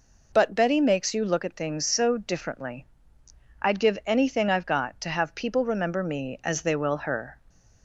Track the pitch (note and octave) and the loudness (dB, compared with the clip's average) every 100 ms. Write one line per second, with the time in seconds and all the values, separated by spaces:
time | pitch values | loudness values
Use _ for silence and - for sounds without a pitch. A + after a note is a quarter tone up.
0 | _ _ _ A3 G3+ G#3 A#3+ D4 C#4 F#3+ | _ _ _ 4 4 4 2 4 4 2
1 | - A3 G#3 F3 F#3 - D#3+ F#3 - - | 0 -2 0 0 -2 -8 -6 -4 -2 0
2 | A#3+ A#3+ - F3 - - C3 B2 - _ | 2 0 -4 -6 -6 -10 -12 -12 -18 _
3 | - - - - - - G3 G3 A3 G3+ | -20 -20 -20 -20 -20 -4 -2 2 2 2
4 | - A3+ C4+ A#3 G#3 F#3 F3 D3 B2 - | 0 2 2 2 2 0 2 -2 -2 -6
5 | E3+ E3 E3 - A#3 B3+ A#3 G#3+ F3 F3+ | -6 -2 -2 -2 -2 0 0 0 0 -2
6 | F3+ C#3+ C3 B2+ - D#3 E3 D3+ D3 D3 | -2 -4 -6 -6 -4 -2 0 0 0 -2
7 | D#3 A#2+ B2+ - - _ _ _ | -2 -4 -6 -18 -20 _ _ _